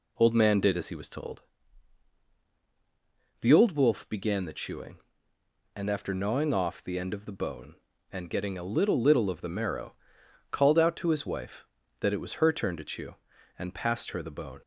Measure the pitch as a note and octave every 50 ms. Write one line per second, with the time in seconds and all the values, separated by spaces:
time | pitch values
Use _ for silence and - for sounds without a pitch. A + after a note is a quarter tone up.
0 | _ _ _ - A#2 A#2 A2+ A#2 A2 G#2+ G#2 G2+ F#2+ G2+ F2 F2 - - F2 D2+
1 | D2+ - - - - - - - _ _ _ _ _ _ _ - _ _ _ _
2 | _ _ _ _ _ _ _ _ _ _ _ _ _ _ _ _ _ _ _ _
3 | _ _ _ _ _ _ _ _ - A#2+ C#3+ F3 A#3+ G#3 D#3+ C#3+ C3+ A#2+ G#2 -
4 | - _ G#2+ G2+ F#2+ G#2+ G2+ G2 F#2 D#2+ D2+ - - - F2 C2+ - - E2+ -
5 | _ _ _ _ _ _ _ _ _ _ _ _ _ _ _ G2+ G2+ G2+ G2+ G2
6 | - - F#2+ F#2+ G2 G#2 A#2 C#3 D#3 D#3 A#2+ F#2+ F2+ F2 - - _ F#2 F2 F2+
7 | F2+ F#2 G2+ G2+ G#2 G#2 G2 - F#2+ D#2 C2 B1 B1+ D2 E2 _ _ _ _ _
8 | _ _ - F#2 F2 E2+ - G2+ G2 G2 F#2+ F2+ F2 F#2+ G#2+ C#3+ G3 G#3+ F3+ B2+
9 | A2+ C#3+ D3+ C3 G#2+ F#2+ F2 - - E2 E2+ G#2 A2+ G2 C#2+ B1 A1+ A#1 _ _
10 | _ _ _ _ _ _ _ _ _ _ - - C#3+ C#3+ D3+ E3 D#3+ E3+ E3+ -
11 | - E3+ D#3+ D3 - F#2+ E2 C#2 A#1+ - - - - _ _ _ _ _ _ _
12 | - G2+ G2+ F2+ E2 F2 - - D#3+ D#3+ D3+ - - G2 F2 D#2+ D#2 - - -
13 | D2+ - - _ _ _ _ _ _ _ _ - F#2 F2+ - - - A#2+ A#2 -
14 | - - - F2+ D2+ D#2 D2 E2 D#2 C#2 B1+ - _